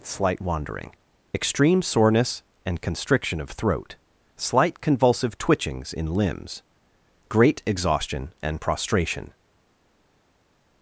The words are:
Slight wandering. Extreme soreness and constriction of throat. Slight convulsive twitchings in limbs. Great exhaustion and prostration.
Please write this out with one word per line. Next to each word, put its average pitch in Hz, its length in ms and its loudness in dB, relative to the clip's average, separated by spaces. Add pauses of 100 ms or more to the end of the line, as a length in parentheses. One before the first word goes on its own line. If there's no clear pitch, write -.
Slight - 380 -2
wandering. 73 500 -4 (420)
Extreme 170 500 2
soreness 110 580 2 (240)
and 87 160 -4
constriction - 580 -2
of 71 120 -8
throat. 80 460 -2 (380)
Slight - 460 0
convulsive 123 560 2
twitchings 65 560 0
in 80 200 -4
limbs. 82 500 -2 (680)
Great 120 380 4
exhaustion 78 720 -2
and 78 200 -4
prostration. - 720 -2 (1500)